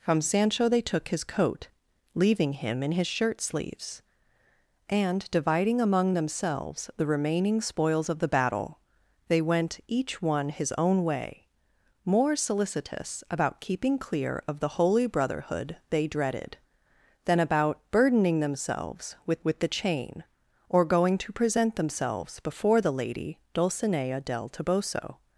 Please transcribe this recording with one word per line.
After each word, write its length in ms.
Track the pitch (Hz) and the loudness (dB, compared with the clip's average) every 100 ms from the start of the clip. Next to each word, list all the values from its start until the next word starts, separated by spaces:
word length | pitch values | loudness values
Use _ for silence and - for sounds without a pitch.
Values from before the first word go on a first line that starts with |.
From 180 | - 160 | 2 2
Sancho 480 | 156 202 214 - 233 | 4 2 2 2 2
they 140 | 240 | 2
took 280 | - 170 - | 2 -4 -2
his 140 | 165 | -6
coat, 440 | - - 156 - - _ _ _ _ | -2 2 2 0 -14 _ _ _ _
leaving 380 | 160 196 220 147 | 2 2 4 0
him 280 | 139 117 123 | 0 -4 -2
in 120 | 139 | 0
his 120 | 175 | 0
shirt 340 | 175 - 226 - | -2 -2 -2 -2
sleeves; 600 | - 156 - - - - _ _ _ _ _ _ _ _ - | -6 -4 -6 -10 -14 -14 _ _ _ _ _ _ _ _ -2
and 400 | 208 190 185 - | 0 2 0 0
dividing 500 | 170 151 160 196 240 | 0 2 2 2 2
among 360 | 220 190 185 | 4 4 4
themselves 720 | 180 156 - 180 139 - - - - | 2 0 -2 -2 -2 -6 -10 -12 -4
the 80 | |
remaining 560 | 151 147 147 165 202 220 | 0 2 2 2 2 0
spoils 480 | 214 - 160 160 156 | -2 0 2 2 0
of 80 | 160 | -2
the 100 | 156 | 2
battle, 520 | 139 127 104 101 156 _ _ _ _ _ | 2 2 -2 -6 -10 _ _ _ _ _
they 160 | 165 | 2
went 360 | 160 170 165 - - | 2 0 0 -6 -4
each 320 | 240 262 - | -4 -4 -4
one 300 | 165 147 143 | 0 0 -2
his 240 | - 143 | -4 -4
own 280 | - 175 190 | 0 2 4
way, 460 | 165 135 120 - _ _ _ _ _ _ | 2 -2 -6 -12 _ _ _ _ _ _
more 320 | 185 208 285 | 2 2 4
solicitous 880 | 294 - 202 202 151 - - - - - | 0 0 0 0 -2 -6 -10 -10 -12 -8
about 320 | 160 147 - | -2 -2 -2
keeping 380 | - 190 262 269 | -6 -2 0 -2
clear 440 | - 156 131 127 - | -2 -4 -2 -4 -6
of 120 | 147 | -4
the 200 | 147 - | -4 2
Holy 260 | 175 220 | 4 4
Brotherhood 720 | 247 156 135 - - 85 139 165 _ | 2 0 0 -2 -6 -6 -6 -12 _
they 160 | 156 156 | -2 -2
dreaded, 500 | 147 135 123 - - _ _ _ _ _ _ | -2 -2 -4 -10 -16 _ _ _ _ _ _
than 140 | - 170 | 2 2
about 400 | 165 151 151 - _ | 4 2 2 -2 _
burdening 480 | 208 269 240 185 160 | 4 6 6 4 2
themselves 800 | 147 139 - - 80 - - - - | 0 -2 -4 -4 -6 -10 -14 -10 -4
with 160 | 165 | -2
with 160 | - - | 0 0
the 80 | 160 | -2
chain, 560 | - 202 151 - - - _ _ _ _ | -2 -2 -2 -6 -14 -18 _ _ _ _
or 160 | 180 | 2
going 320 | 165 175 180 190 | 4 4 4 0
to 160 | - | -4
present 440 | - 233 233 226 - | -2 0 2 0 0
themselves 640 | 156 - 127 104 - - | -4 -2 -4 -4 -8 -8
before 400 | 151 - 208 226 | -10 -2 2 4
the 120 | 175 | 2
lady 460 | 131 117 120 - 160 _ | -2 -6 -6 -10 -12 _
Dulcinea 680 | - 180 - 214 165 127 131 | -2 0 0 -2 0 -2 -4
del 280 | 135 120 120 | -4 -6 -6
Toboso. 680 | - 160 185 - - - - _ | -6 -2 -2 -2 -6 -8 -16 _